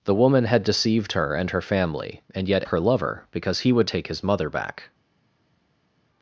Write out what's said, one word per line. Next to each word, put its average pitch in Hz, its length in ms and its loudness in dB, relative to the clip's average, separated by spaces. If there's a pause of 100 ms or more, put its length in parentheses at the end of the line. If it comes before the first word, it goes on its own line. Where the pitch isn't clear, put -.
The 101 100 4
woman 127 300 4
had 110 180 2
deceived 110 480 0
her 73 240 0
and 87 160 -2
her 90 100 -2
family, 87 600 -2 (120)
and 95 140 -4
yet 95 200 0
Her 87 120 0
lover 90 520 0
because 90 300 -4
he 127 100 4
would 117 180 4
take 85 200 -6
his 80 160 -8
mother 92 260 0
back. - 400 -8 (1300)